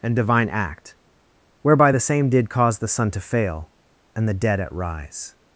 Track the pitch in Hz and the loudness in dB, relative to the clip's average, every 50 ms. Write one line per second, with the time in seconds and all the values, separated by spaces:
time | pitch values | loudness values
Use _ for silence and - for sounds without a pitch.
0 | - 117 117 120 113 104 120 117 117 101 85 110 98 78 76 - _ - - _ | -2 0 0 0 2 2 2 2 2 0 -2 -4 -4 -6 -8 -14 _ -20 -20 _
1 | _ _ _ _ _ _ _ _ _ _ _ _ - 147 156 143 147 143 135 127 | _ _ _ _ _ _ _ _ _ _ _ _ 2 2 4 6 6 4 4 2
2 | - - 147 147 143 131 127 127 117 107 - 131 120 117 110 - 113 110 - - | 0 0 0 0 2 4 2 2 2 0 0 2 2 2 0 -2 -6 -4 -2 -2
3 | 117 104 - 98 - - - 117 107 92 78 78 80 _ _ _ _ _ _ _ | -2 -2 -2 -6 -8 -4 -2 -2 -2 -2 -4 -8 -12 _ _ _ _ _ _ _
4 | _ _ _ 113 113 110 104 95 120 110 101 95 92 - - 87 90 85 80 78 | _ _ _ -4 -2 -2 -2 0 0 0 0 0 -2 -6 -6 -6 -6 -6 -6 -8
5 | 73 - - - - - _ _ _ _ _ | -12 -14 -14 -16 -16 -16 _ _ _ _ _